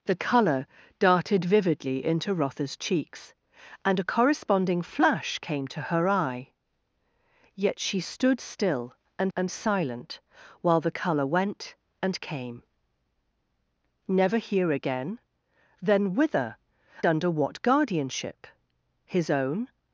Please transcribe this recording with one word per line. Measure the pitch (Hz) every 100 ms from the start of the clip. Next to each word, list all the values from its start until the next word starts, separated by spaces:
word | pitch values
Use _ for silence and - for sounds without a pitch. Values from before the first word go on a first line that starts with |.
The | -
colour | 180 - 240 196 135 143 - - _
darted | 190 180 - 202
vividly | 175 208 185 151 135 131
into | - 165 208
Rotha's | 185 139 - 139
cheeks, | - - 180 - - - _ _ - - -
and | 196 185
a |
corresponding | 180 - 254 302 - 196 185 175
flash | 170 - 311 185 - -
came | - 147 135
to | -
her | - 170 180
eye. | 196 147 123 131 _ _ _ _ _ _ _ _ _ _
Yet | - 202 -
she | - 196
stood | - - 262 254
still | - - 202 131 120 _ _ -
and | 190 190
and | 185
silent, | - 220 202 143 120 - - _ - - -
while | 175 165
the | 160
colour | - 185 151
went | 135 175 202 - - - _ _
and | 190 185
came. | - 147 123 120 _ _ _ _ _ _ _ _ _ _ _ _ _ _ -
Never | 185 190 226
here | - 196 180
again? | 139 147 127 139 226 _ _ _ _ _ _
Then | 185 202 202
whither? | 190 311 147 117 104 _ _ _ - 180
under | 160 175
what | 156 139 -
guardianship? | 240 277 294 170 135 - - - - _ _ _ _ _
His | _ 185 160
own? | 143 131 180 254 _ _